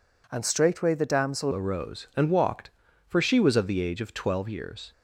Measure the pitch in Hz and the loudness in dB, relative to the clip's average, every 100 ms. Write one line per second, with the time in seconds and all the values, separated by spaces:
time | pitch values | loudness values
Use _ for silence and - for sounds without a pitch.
0 | _ _ _ 123 - - 160 180 170 156 | _ _ _ -6 -4 2 2 4 -2 0
1 | 151 139 135 139 143 98 95 92 65 - | 0 0 0 -2 -4 -2 -4 -4 -6 -12
2 | - - 151 180 135 - - _ _ _ | -8 -2 2 2 0 -2 -16 _ _ _
3 | _ 175 - 254 170 117 95 95 90 90 | _ 0 4 4 6 4 2 -2 -2 -4
4 | 110 - 104 92 101 95 50 - - _ | -8 -4 -2 -2 -4 -8 -10 -12 -18 _